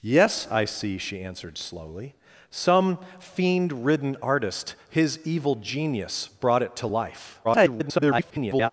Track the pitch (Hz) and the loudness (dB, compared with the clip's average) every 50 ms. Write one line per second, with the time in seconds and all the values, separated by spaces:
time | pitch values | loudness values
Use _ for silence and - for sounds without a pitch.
0 | - 110 127 156 202 214 - - - - 107 110 107 - - - - 104 95 92 | 0 4 6 6 6 6 2 -6 -6 0 0 0 0 0 -4 -6 -6 -4 -4 -4
1 | - - 101 92 92 92 92 - - 85 78 - - - 90 85 80 78 80 92 | -6 -8 -8 -8 -10 -10 -10 -12 -14 -14 -14 -14 -14 -12 -12 -14 -14 -12 -12 -12
2 | 117 139 - _ _ - - - - _ - - - 180 180 185 185 190 180 170 | -12 -14 -16 _ _ -20 -20 -20 -20 _ -12 -2 2 4 4 4 4 2 -2 -4
3 | - - - - - - - - 180 180 180 180 180 170 147 123 117 139 156 147 | -10 -18 -20 -20 -20 -10 -2 0 2 2 2 2 0 0 -2 -2 2 2 2 2
4 | 139 135 135 - 113 123 139 143 113 95 - - - - - - - _ - 160 | 0 -4 -4 -4 -2 0 0 0 0 -2 -4 -6 -10 -12 -14 -16 -20 _ 0 2
5 | 160 147 135 - - 160 165 170 135 143 139 113 101 - 120 143 156 156 135 107 | 2 2 0 -6 -6 -4 -4 0 0 0 -2 -2 -4 -8 -6 -4 -2 -2 -2 -4
6 | 92 - - - - - - _ - 123 120 123 120 95 - - - 110 101 113 | -4 -6 -8 -8 -8 -10 -10 _ 2 2 4 2 2 -2 -4 -6 -4 -2 -2 -2
7 | 113 85 - - - - - - _ 113 113 - 196 151 123 110 131 139 - - | -2 -4 -8 -16 -20 -20 -20 -2 _ 2 6 6 6 4 4 -2 -6 -2 0 2
8 | 143 147 131 117 - - - 147 131 101 110 196 190 226 | 2 4 4 2 0 -2 -4 -4 -2 0 2 2 2 4